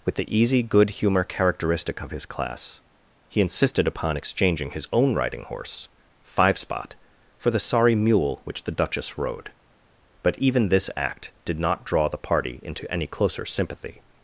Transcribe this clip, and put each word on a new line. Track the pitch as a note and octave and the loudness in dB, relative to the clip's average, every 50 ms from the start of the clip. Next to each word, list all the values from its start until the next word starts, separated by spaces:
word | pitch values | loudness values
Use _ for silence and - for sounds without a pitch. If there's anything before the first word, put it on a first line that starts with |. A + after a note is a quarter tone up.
| _ | _
With | - - | -4 -4
the | - G2 - - | -4 -4 0 2
easy | G#2+ A#2 A#2+ C3 B2+ A#2 | 2 2 4 2 0 0
good | A2 - G#2 G#2 | 4 4 4 4
humor | G#2 G#2+ - G#2 G2+ F#2+ F#2 F2+ | 4 2 -2 0 2 2 2 0
characteristic | - - - F#2+ F#2 F2 - - E2 E2 E2 - - D#2+ - | -2 -2 0 0 0 2 0 0 0 0 0 -2 -6 -6 -8
of | D#2+ C#2 | -10 -8
his | D#2+ D2+ - | -8 -8 -8
class, | - - - C2 B1 A#1 - - - - - _ _ _ _ _ _ _ _ _ | -8 -6 -6 -6 -6 -4 -6 -6 -8 -8 -12 _ _ _ _ _ _ _ _ _
he | _ - A2 | _ 0 2
insisted | F#2+ F2+ - - - - - - E2+ | 2 2 4 2 2 4 4 2 0
upon | D#2+ - - - E2 E2 | 0 -2 -2 -2 -2 -2
exchanging | D2 - - - - G2+ F#2 F2 D#2 D#2+ - | -2 -4 -6 0 2 2 2 2 0 -4 -6
his | - D#2+ D2 - | -6 -8 -6 -2
own | - A#2 C3+ C#3 G#2+ | 0 2 2 2 2
riding | D2 B1+ B1 B1 A#1 G#1+ | 0 -2 -2 -6 -8 -10
horse, | - A1 G1+ G1+ - - - - _ _ _ _ _ _ _ _ | -10 -10 -10 -8 -8 -8 -10 -12 _ _ _ _ _ _ _ _
"Five | - - - F#2 G2 F#2+ | -4 2 4 4 4 4
Spot," | - - _ - A1 - - - - - _ _ _ _ _ _ | 0 -4 _ -8 -8 -8 -12 -16 -20 -20 _ _ _ _ _ _
for | _ - A#2+ | _ -2 0
the | A2 G#2 | 0 0
sorry | - - - A#2 A#2 A#2+ A#2 | 0 2 2 4 4 4 4
mule | G#2+ G#2+ A2+ A2+ F#2+ D2+ C#2+ C2 - _ | 4 4 4 4 4 4 2 -2 -4 _
which | - - - - | -10 -10 -8 -8
the | - | -6
Duchess | D#2+ - E2 - - - - - - | -2 -2 -2 0 -2 -6 -6 -6 -6
rode. | - C#2+ B1+ A1 G1+ - - - _ _ _ _ _ _ _ _ _ _ _ _ _ | -4 -4 -4 -6 -8 -12 -20 -20 _ _ _ _ _ _ _ _ _ _ _ _ _
But | - G#2+ - | 0 0 0
even | - C3+ C3 B2+ B2+ A2 F#2 | 4 0 2 4 4 4 4
this | F#2 G2 - - - | 4 2 2 0 -4
act | - C#2+ B1 - - - - _ _ _ | -4 -4 -6 -6 -10 -16 -18 _ _ _
did | - E2 D#2 | -6 -2 0
not | E2 E2 F#2 - - | 0 0 -2 -2 -2
draw | - F2 D#2+ D2+ | 0 0 2 2
the | D2 D2+ | 2 -2
party | - - - E2+ D#2 C#2+ B1+ B1 - | -6 -2 0 0 0 0 -4 -10 -10
into | - - D#2 - - - | -10 -10 -8 -8 -8 -4
any | - F2+ D#2 | -4 -4 -4
closer | C#2+ - - G#2 F#2+ - - - | -4 -2 -2 -2 -2 -2 -4 -8
sympathy. | - - - F#2+ - - - - - - - _ _ _ _ | -4 -2 -2 -2 -2 -4 -12 -14 -16 -16 -16 _ _ _ _